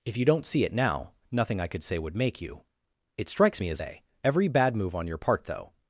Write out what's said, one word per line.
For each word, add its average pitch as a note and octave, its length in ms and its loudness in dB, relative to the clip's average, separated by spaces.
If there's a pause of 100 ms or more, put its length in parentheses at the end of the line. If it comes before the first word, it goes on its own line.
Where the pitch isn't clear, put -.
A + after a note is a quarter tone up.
If A2 140 -6
you B2 80 2
don't D3+ 200 4
see C#3 180 2
it D#2+ 100 0
now, F#2+ 400 -2 (180)
nothing A#2 280 0
I F2 80 -2
could E2 160 -6
say F2 160 0
would D#2+ 160 -6
make B2 260 -2
you. D2 220 -12 (540)
It - 120 -4
strikes - 320 2
me F#2 100 -2
as D#2 140 -2
a - 220 -10 (220)
every E3 240 2
bad B2+ 280 4
move F#2 180 0
on E2+ 140 -4
your E2 100 -6
part - 280 0
though." - 260 -10 (180)